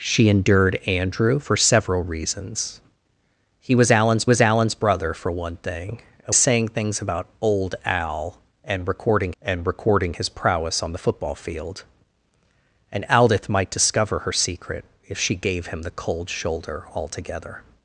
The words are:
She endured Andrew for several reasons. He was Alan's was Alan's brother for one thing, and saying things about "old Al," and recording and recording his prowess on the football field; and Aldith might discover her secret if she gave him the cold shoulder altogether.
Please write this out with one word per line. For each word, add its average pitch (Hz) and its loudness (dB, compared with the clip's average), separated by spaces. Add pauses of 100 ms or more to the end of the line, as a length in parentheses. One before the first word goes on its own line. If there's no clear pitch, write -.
She - 4
endured 95 4
Andrew 95 0
for 107 -2
several 95 2
reasons. 87 -8 (800)
He 131 0
was 120 6
Alan's 113 4
was 120 4
Alan's 110 4
brother 95 0
for - -4
one 85 -6
thing, 92 -10 (260)
and 107 -2
saying 117 2
things 107 -4
about 90 -4 (100)
"old 98 0 (100)
Al," 82 -4 (260)
and 95 -4
recording 95 0
and 87 -4
recording 92 0
his - -6
prowess 82 -2
on 85 -6
the 85 -8
football 78 -4
field; 82 -10 (1080)
and 101 -4
Aldith 120 6
might 98 0
discover 107 0
her 90 -4
secret - -6 (220)
if - -10
she - 0
gave 92 -2
him 82 -10
the 87 -8
cold 85 -6
shoulder 80 -6 (100)
altogether. 82 -8 (240)